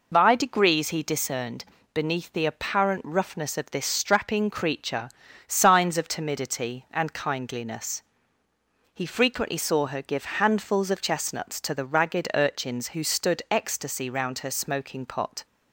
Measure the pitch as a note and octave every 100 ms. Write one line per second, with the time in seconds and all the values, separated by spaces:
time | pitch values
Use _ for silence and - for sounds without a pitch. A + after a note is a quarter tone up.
0 | _ E3+ F#3+ B3 C4 G#3+ G3 D#3 D3+ E3
1 | D3+ D#3 - C3 A#2+ B2 - _ _ D#3
2 | D#3 E3+ - E3+ D#3 - - G3+ G3 F#3+
3 | D3 F3 F#3 - D3 - - C#3+ - -
4 | - G3+ - G#3 G#3 - E3 C#3+ - B2
5 | A#2+ - - - - - G3 F#3 F3+ E3
6 | D#3+ - D#3 C#3 C3 - A#2+ B2 _ D#3+
7 | D#3+ - D#3 C3+ B2+ B2 A2+ A2+ - -
8 | _ _ _ _ _ _ _ _ _ -
9 | E3+ - B3 - - D#3+ - D#3 C#3+ C#3
10 | - C#3 - - G#3 G#3+ - G3 F#3+ F#3+
11 | - D#3 - B2 - - - C#3+ C3 D#3
12 | E3 F3+ E3 - C#3+ - C3 B2 - D#3+
13 | D#3 - F#3 E3 - A3 - - C#3+ -
14 | B2+ C3 C3 B2+ C3+ - - C#3 - C3
15 | B2+ - - - - _ _